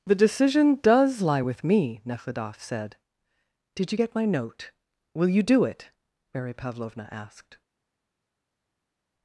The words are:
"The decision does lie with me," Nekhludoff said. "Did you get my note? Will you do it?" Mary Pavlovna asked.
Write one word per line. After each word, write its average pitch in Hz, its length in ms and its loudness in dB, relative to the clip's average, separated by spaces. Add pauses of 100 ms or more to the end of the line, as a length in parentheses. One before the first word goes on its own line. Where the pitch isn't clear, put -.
"The 196 100 4
decision 269 640 4
does 254 400 4
lie 147 200 2
with 127 240 -4
me," 151 420 0
Nekhludoff 120 560 -10
said. 107 340 -8 (800)
"Did 185 160 -4
you 214 60 -2
get 226 200 -2
my 220 120 -2
note? 131 460 -4 (420)
Will 175 160 0
you 196 120 2
do 233 220 4
it?" - 260 -6 (440)
Mary 123 200 -8
Pavlovna 113 580 -10
asked. - 460 -16 (1700)